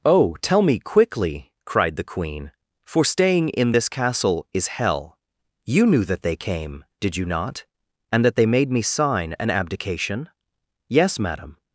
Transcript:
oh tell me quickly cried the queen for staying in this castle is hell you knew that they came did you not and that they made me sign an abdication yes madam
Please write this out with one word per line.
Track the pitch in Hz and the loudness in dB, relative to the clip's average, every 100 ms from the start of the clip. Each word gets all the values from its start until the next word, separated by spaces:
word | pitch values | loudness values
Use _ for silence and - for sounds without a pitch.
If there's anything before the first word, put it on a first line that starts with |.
oh | 147 180 101 78 | 6 4 4 0
tell | - 196 | 0 2
me | 185 113 | 4 0
quickly | - 208 226 123 87 73 - _ - | 2 2 2 0 -2 -4 -14 _ -2
cried | 110 85 78 | 0 0 -2
the | - | -8
queen | - 80 76 73 _ _ _ - | -6 -6 -6 -12 _ _ _ -4
for | 165 | 0
staying | 143 - 185 180 160 | 0 2 2 2 0
in | - 120 | 0 2
this | 117 - | 2 0
castle | - 123 123 104 82 - | -4 -4 0 0 0 -4
is | 95 - - | -6 -4 -2
hell | 113 71 71 _ _ _ _ _ - | -2 -2 -6 _ _ _ _ _ -2
you | 151 233 | 2 4
knew | 143 92 | 4 2
that | 92 | -2
they | 85 82 | -2 -4
came | - 85 78 71 _ _ | -4 -6 -6 -12 _ _
did | 101 87 | -4 -4
you | 87 | -4
not | 82 104 139 _ _ _ _ _ | -4 -4 -10 _ _ _ _ _
and | 117 | 2
that | 120 120 | 2 4
they | 113 | 2
made | 123 139 | 2 0
me | 127 | -2
sign | 104 - 147 107 82 82 | -2 -2 -2 -2 -6 -6
an | 113 | -4
abdication | 95 85 95 98 85 - 104 160 _ _ _ _ _ _ | -2 -4 -8 -8 -6 -6 -8 -10 _ _ _ _ _ _
yes | 127 185 - | 0 0 -2
madam | 92 78 76 76 _ | -4 -6 -12 -20 _